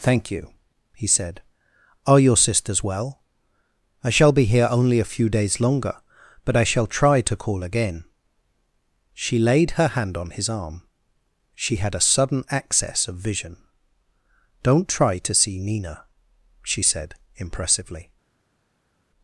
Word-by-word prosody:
"Thank 125 -3 0
you," - - -9 0.4
he - - -9
said. 85 - +1 0.6
"Are 140 0 +8
your 130 -4 +5
sisters 100 -2 +3
well? 115 +7 -7 0.8
I 125 - -2
shall 145 +7 +6
be 140 -2 +3
here 120 +2 +3
only 120 0 +2
a 110 - -4
few 115 -2 -1
days 105 -4 -1
longer, 120 -3 -1 0.5
but 130 -1 0
I 115 - +4
shall 115 0 0
try 145 +4 +3
to 115 -3 -4
call 100 -4 -5
again." 90 -3 -5 1.1
She 120 - -3
laid 130 +9 +3
her 165 -2 +1
hand 105 -11 -5
on 85 0 -10
his 100 +3 -4
arm. 90 -6 -10 0.7
She - - -3
had 100 +1 -5
a 90 -2 +3
sudden 135 0 +2
access 140 -1 0
of 90 - -12
vision. 90 -4 -7 1.1
"Don't 150 +9 +3
try 120 -12 0
to 105 +3 -4
see 100 -3 +4
Nina," 100 -5 -8 0.6
she - - -3
said, - - +1 0.2
impressively. 90 -3 -3
115 Hz, 145 wpm, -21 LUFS, 95-130 Hz, 1.1 s, Are